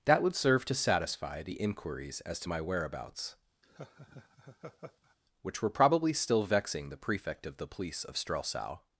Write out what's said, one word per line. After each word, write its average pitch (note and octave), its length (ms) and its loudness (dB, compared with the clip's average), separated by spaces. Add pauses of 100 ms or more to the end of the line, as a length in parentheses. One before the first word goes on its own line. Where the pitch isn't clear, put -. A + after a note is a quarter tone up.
That D#3 180 6
would F3+ 120 0
serve C3 300 4
to - 80 -2
satisfy D#2+ 680 0
the - 180 -6
inquiries C#2+ 600 -4
as - 200 -8
to - 80 -6
my E2 140 -2
whereabouts, D#2+ 760 -4 (2000)
which - 180 -6
were G#2+ 100 2
probably D#3+ 440 6
still A2+ 300 2
vexing F#2 440 0
the C#2+ 80 -10
Prefect - 500 -4
of D2+ 120 -10
the - 100 -8
Police - 360 -8
of - 120 -10
Strelsau. C#2 640 -4 (200)